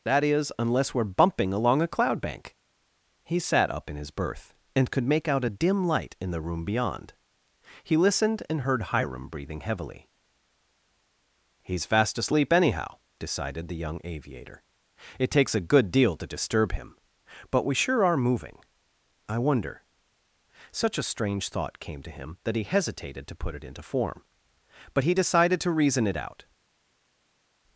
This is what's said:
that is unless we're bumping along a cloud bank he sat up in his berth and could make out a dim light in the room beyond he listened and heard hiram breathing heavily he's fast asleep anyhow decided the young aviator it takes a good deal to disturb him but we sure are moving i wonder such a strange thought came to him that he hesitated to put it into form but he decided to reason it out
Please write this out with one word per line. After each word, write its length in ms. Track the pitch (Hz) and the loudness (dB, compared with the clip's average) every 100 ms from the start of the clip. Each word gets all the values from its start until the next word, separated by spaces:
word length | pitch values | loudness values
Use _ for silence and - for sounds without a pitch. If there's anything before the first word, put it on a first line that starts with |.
that 200 | 113 139 | 2 2
is 280 | 147 147 143 - | 4 2 0 -2
unless 360 | 117 123 139 | 0 2 0
we're 100 | 127 | 0
bumping 500 | 107 92 180 - 95 | 0 4 4 4 0
along 280 | 98 120 139 | 2 4 4
a 60 | 165 | 2
cloud 340 | - 247 220 | 0 0 0
bank 340 | 80 64 - _ _ _ _ _ _ _ | -4 -8 -14 _ _ _ _ _ _ _
he 160 | - 175 | -4 -4
sat 320 | - 143 92 | 2 2 2
up 180 | 76 - | 0 -6
in 60 | |
his 160 | 73 73 | -8 -8
berth 440 | - 80 57 - _ _ | -4 -4 -4 -14 _ _
and 160 | 135 127 | 0 0
could 140 | 139 | 0
make 220 | 120 156 156 | 2 0 2
out 180 | 139 | 0
a 140 | 120 101 | -2 0
dim 280 | 175 196 180 | 0 2 2
light 300 | 143 73 - | 0 -4 -6
in 100 | 92 | -4
the 100 | 85 | -2
room 240 | 80 85 | -2 -4
beyond 500 | 85 113 117 60 - _ _ _ _ _ - - | -2 0 -2 -4 -12 _ _ _ _ _ -20 -20
he 120 | - 160 | 0 4
listened 460 | 190 190 214 220 - | 4 4 0 -2 -4
and 120 | 156 | -2
heard 220 | 127 131 | 0 -2
hiram 460 | 101 117 71 64 65 | 0 -2 -2 -6 -8
breathing 320 | 76 69 78 | -10 -8 -8
heavily 480 | 92 98 71 50 _ _ _ _ _ _ _ _ _ _ _ _ _ _ _ _ | -6 -6 -6 -10 _ _ _ _ _ _ _ _ _ _ _ _ _ _ _ _
he's 240 | - 90 | -6 -4
fast 320 | - 110 110 - | 2 2 2 -2
asleep 360 | - 151 139 | 0 2 4
anyhow 460 | 170 165 87 52 - _ _ | 4 4 0 -8 -12 _ _
decided 500 | 80 - 69 69 85 | -8 -6 -6 -6 -8
the 80 | 82 | -6
young 240 | 80 82 | -6 -6
aviator 580 | 87 80 71 64 60 - _ _ _ _ - - | -8 -10 -12 -16 -16 -20 _ _ _ _ -20 -4
it 120 | 131 | 2
takes 240 | 147 135 | 2 2
a 140 | 107 87 | 0 4
good 220 | 143 101 | 4 6
deal 260 | 123 117 78 | 4 4 2
to 100 | 80 | -8
disturb 460 | - - 110 107 | -6 0 2 2
him 240 | - - - _ _ _ - - | 0 -6 -20 _ _ _ -20 -2
but 160 | 127 - | 0 2
we 80 | |
sure 300 | 135 - 254 | 0 0 2
are 120 | 185 156 | 4 4
moving 420 | 123 117 58 - _ _ _ _ _ _ - | 2 0 -4 -18 _ _ _ _ _ _ -6
i 100 | 110 | -2
wonder 460 | 135 131 71 - _ _ _ _ _ _ _ _ - | 2 0 -2 -10 _ _ _ _ _ _ _ _ -14
such 240 | - 226 - | -4 -2 -2
a 80 | |
strange 460 | - - 104 101 - | -4 -2 -2 -2 -4
thought 280 | 98 78 _ | -4 -6 _
came 220 | - 73 | -12 -10
to 80 | 80 | -10
him 280 | 71 69 87 | -10 -12 -8
that 100 | - | -4
he 80 | 110 | -4
hesitated 640 | 98 196 165 85 76 69 69 | 0 -2 -2 -8 -12 -12 -14
to 80 | |
put 200 | - 85 | -6 -6
it 100 | 73 | -6
into 180 | 67 69 | -12 -14
form 420 | - 135 101 - _ _ _ _ _ - - | -6 -2 -2 -6 _ _ _ _ _ -20 -4
but 100 | - | 0
he 80 | 135 | 2
decided 480 | 180 175 170 170 175 | 2 2 4 4 2
to 100 | 180 | 0
reason 360 | 160 147 131 107 | 2 2 4 0
it 100 | 80 | 0
out 300 | 55 - - _ _ _ _ _ _ _ _ _ _ _ _ | -6 -14 -20 _ _ _ _ _ _ _ _ _ _ _ _